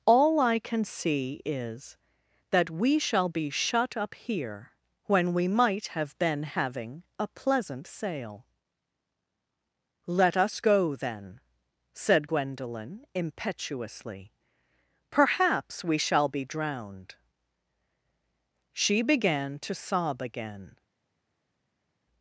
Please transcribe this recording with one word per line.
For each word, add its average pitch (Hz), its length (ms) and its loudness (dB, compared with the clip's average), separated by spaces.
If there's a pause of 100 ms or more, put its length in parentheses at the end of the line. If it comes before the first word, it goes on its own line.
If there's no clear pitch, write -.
All 294 340 6
I 233 180 4
can 226 260 -2
see 143 600 -2
is, 123 520 -6 (520)
that 175 200 4
we 233 300 2
shall 185 300 2
be 160 200 -2
shut - 460 -2
up 107 180 -6
here 117 580 -6 (340)
when 180 280 4
we 175 140 2
might 208 400 2
have 151 320 -4
been 151 240 0
having 131 600 -4 (160)
a 208 80 -2
pleasant 233 580 -2
sail." 127 640 -8 (1600)
"Let 180 300 4
us 196 240 0
go, 190 360 4
then," 110 460 -8 (540)
said 151 340 2
Gwendolen, 135 880 -6
impetuously. 123 1160 -6 (800)
"Perhaps 285 760 2
we 160 120 2
shall 147 300 2
be 135 180 -4
drowned." 123 680 -8 (1600)
She 208 280 2
began 165 600 2
to - 140 -6
sob 160 460 -2
again. 107 560 -8 (1400)